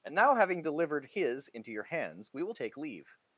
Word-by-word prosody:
And - - -11
now, 285 - +8
having 185 -6 +4
delivered 155 -2 -1
his 135 0 -2
into 115 0 -12
your 105 -1 -6
hands, 165 - -5
we 335 - -5
will 445 +6 -4
take 470 -1 -7
leave." 305 +1 -11
165 Hz, 215 wpm, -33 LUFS, -, -, now